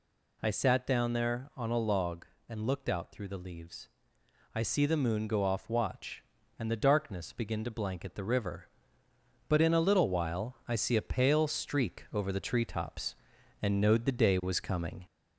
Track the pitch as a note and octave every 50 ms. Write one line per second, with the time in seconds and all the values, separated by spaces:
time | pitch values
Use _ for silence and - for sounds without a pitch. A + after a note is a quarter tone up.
0 | _ _ _ _ _ _ _ _ - A2 G#2+ - - C3 B2 B2+ - - B2+ B2
1 | A#2+ A#2+ A#2+ A#2 A#2 A#2+ A#2+ B2 C3 - _ C#3 A#2+ A2+ A#2+ A#2+ A2+ G#2+ G2+ G2
2 | F2+ F2 E2+ E2+ - _ _ _ _ - A2+ G#2+ A2 A#2 C#3 - _ - G2 F2
3 | F2 _ - - G2+ F#2 G2 F#2 F2+ F#2 F2 E2 E2 E2+ - - - _ _ _
4 | _ _ _ _ _ _ _ _ _ _ _ A2+ A2 - - C#3 C#3+ C#3+ D#3+ D3+
5 | C3+ A#2 A2 G#2+ G#2+ G#2 A2 G#2 G2 F#2+ F#2+ F#2+ - - A2+ A#2+ A2 F#2 - -
6 | - - - - _ _ _ _ _ _ _ - A2+ A2+ A2+ G#2+ C#3 C3+ C#3+ D3+
7 | - - G2+ F2 - - - - A2+ G2+ A2+ G#2+ A2 A#2+ A2 A2+ G#2 F#2+ F#2 F2
8 | - F#2 _ - F#2+ G2+ B2 B2+ G#2+ F#2 E2 F2+ - _ _ _ _ _ _ _
9 | _ _ _ _ _ _ _ _ _ _ D3+ D3+ D#3+ E3 E3 E3 E3 F#3+ G#3 G3+
10 | C#3+ F#2+ F#2 F2 E2+ E2 E2+ F2+ G#2 B2+ - _ _ - A#2+ A2+ - - A#2+ G#2+
11 | - _ - B2+ B2+ C3+ D3+ D#3 D#3+ D3 - - - - - C#3+ B2 F2+ - -
12 | - - - G#2 G2 G2 F#2+ F#2+ - - - A#2+ A#2 - - F2+ E2+ E2+ _ -
13 | - - - _ _ _ _ - - - - _ - G2+ G2+ G2+ G2+ G#2 A2 A#2
14 | A#2 C3+ B2+ A#2 A#2+ G2+ F#2+ F#2 F2+ F#2 F#2 - - - F#2+ F2 E2+ E2 F2+ F#2+
15 | F2+ _ _ _ _ _ _